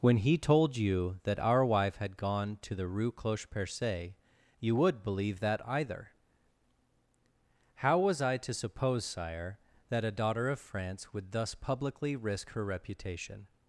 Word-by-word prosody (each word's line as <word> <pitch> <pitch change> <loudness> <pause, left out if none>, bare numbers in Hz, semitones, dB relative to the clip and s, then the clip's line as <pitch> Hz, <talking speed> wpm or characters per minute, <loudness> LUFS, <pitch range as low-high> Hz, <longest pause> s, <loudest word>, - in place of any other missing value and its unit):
"When 120 -1 +8
he 140 +10 +5
told 150 -3 +6
you 95 -3 +1
that 100 -1 +1
our 120 +4 +5
wife 100 -5 +3
had 100 -2 -6
gone 100 +1 -2
to 100 - -6
the 95 -2 -4
Rue 105 +6 -1
Cloche 110 -1 -3
Percée, 95 -2 -3 0.4
you 115 0 +1
would 140 - +4
believe 100 0 -2
that 105 0 +2
either!" 140 +3 -3 1.6
"How 170 +2 +5
was 190 -6 +3
I 130 -1 +3
to 125 - -6
suppose, 120 +1 -1
sire, 85 +4 -6 0.3
that 115 -1 0
a 110 - 0
daughter 110 +4 0
of 140 -1 0
France 95 -3 -8
would 100 -2 -9
thus 115 -1 -1
publicly 140 +1 -3
risk 105 -6 -4
her 110 - -3
reputation?" 100 +1 -7
110 Hz, 160 wpm, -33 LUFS, 100-125 Hz, 1.6 s, When